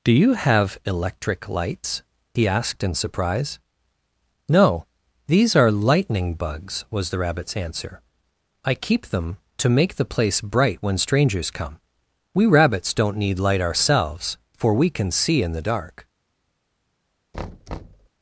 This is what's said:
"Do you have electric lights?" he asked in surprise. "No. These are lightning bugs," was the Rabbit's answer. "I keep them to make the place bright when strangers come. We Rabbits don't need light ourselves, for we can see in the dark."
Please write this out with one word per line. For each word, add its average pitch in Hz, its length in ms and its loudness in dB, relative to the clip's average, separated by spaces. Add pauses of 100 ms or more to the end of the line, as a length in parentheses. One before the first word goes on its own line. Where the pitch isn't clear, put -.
"Do 123 80 2
you 190 220 6
have 110 500 0
electric 92 640 -6
lights?" 101 540 -6 (320)
he 113 140 0
asked 101 360 -4
in 92 120 -2
surprise. 101 640 -4 (920)
"No. 139 380 4 (400)
These 208 280 2
are 127 140 8
lightning 104 640 0
bugs," 80 560 -8
was 98 220 -4
the 95 80 -4
Rabbit's 87 360 -6
answer. - 460 -8 (640)
"I 135 80 0
keep - 340 -2
them 87 300 -4 (200)
to - 120 2
make 139 280 2
the - 140 -2
place 110 300 0
bright 110 400 0
when 98 160 0
strangers 110 540 0
come. - 280 -10 (540)
We 214 140 4
Rabbits 147 480 4
don't 104 220 0
need 101 200 0
light 98 240 2
ourselves, 85 800 -2 (180)
for 110 160 2
we 143 160 2
can 98 220 -2
see 151 320 0
in 85 80 -2
the 80 100 -4
dark." 101 460 -6 (2250)